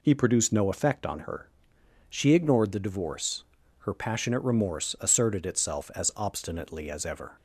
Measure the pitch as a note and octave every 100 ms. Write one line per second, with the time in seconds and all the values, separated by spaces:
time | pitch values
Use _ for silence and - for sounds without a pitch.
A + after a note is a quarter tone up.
0 | - C3+ A#2 A#2 - A2 G2 F#2+ D3 -
1 | - D2+ - - - _ _ _ _ _
2 | _ - C#3 E3 D#3 B2 G#2+ G#2 G2 F#2+
3 | E2 C2+ - - _ _ _ _ - F#2+
4 | A#2 A2 - B2+ B2+ A#2 G2 D#2 - -
5 | - - A#2 G2+ F2+ - - D2 - -
6 | E2+ - G2+ - - E2 D2+ D#2 D2+ D2
7 | D#2+ D2 C2+ -